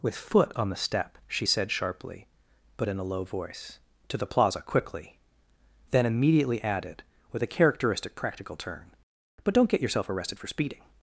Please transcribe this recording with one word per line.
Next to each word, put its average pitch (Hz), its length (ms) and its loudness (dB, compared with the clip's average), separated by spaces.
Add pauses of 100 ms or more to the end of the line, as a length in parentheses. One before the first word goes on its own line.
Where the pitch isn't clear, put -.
With 120 140 -2
foot - 400 2
on 107 140 -2
the 92 60 -4
step - 520 -4
she - 180 -4
said 101 300 -2
sharply, 90 560 -6 (480)
but 104 120 -2
in 98 120 -2
a 95 100 -4
low 95 140 -2
voice, - 560 -8 (300)
"To - 80 -4
the 110 100 -2
Plaza 104 340 4
quickly," - 560 -2 (720)
then 123 160 4
immediately 127 560 2
added, 92 400 -4 (300)
with 117 100 -4
a 120 60 0
characteristic 123 680 2
practical 98 420 -8
turn: 87 340 -12 (520)
"But 202 120 0
don't 247 160 6
get - 100 2
yourself 113 260 0
arrested 95 320 -6
for - 100 -14
speeding." - 360 -4 (260)